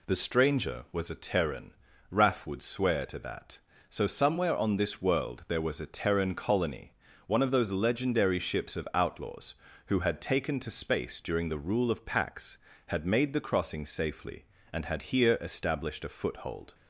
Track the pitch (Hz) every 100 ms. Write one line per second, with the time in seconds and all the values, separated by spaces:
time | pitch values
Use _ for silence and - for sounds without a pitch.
0 | - 95 - 120 139 139 104 60 - 85
1 | 82 80 - 95 80 65 50 - - -
2 | _ 95 104 90 80 69 - - 95 76
3 | 65 69 60 53 - - _ - _ -
4 | 104 - 143 165 180 143 110 101 104 -
5 | 92 82 62 62 - 82 80 76 76 -
6 | 104 101 95 90 - 104 82 58 - _
7 | - - - 110 131 131 107 98 113 120
8 | 127 113 98 90 - 95 - - 76 87
9 | 87 - 60 - - - - - - 98
10 | 90 78 - 139 147 139 - - - 104
11 | 62 - - 85 85 78 78 113 123 104
12 | - 117 82 - - - - - - 87
13 | 80 113 143 143 - 101 - 76 73 -
14 | 80 - - - _ _ - 82 - 78
15 | - 131 117 117 98 - 87 76 76 -
16 | 78 - 87 - - 50 - -